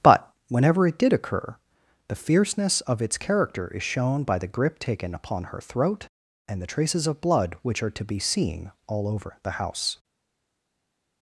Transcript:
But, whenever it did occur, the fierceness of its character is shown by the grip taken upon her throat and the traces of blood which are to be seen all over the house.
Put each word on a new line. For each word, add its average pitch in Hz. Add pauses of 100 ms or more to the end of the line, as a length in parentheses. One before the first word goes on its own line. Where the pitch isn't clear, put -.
But, - (180)
whenever 160
it 165
did 247
occur, - (500)
the 107
fierceness 196
of 117
its 110
character 180
is -
shown 135
by 95
the 90
grip 135
taken 92
upon 90
her -
throat 175 (420)
and 95
the 90
traces 165
of 147
blood 120
which 120
are 110
to 104
be 101
seen 87 (160)
all 104
over 104
the 98
house. - (1400)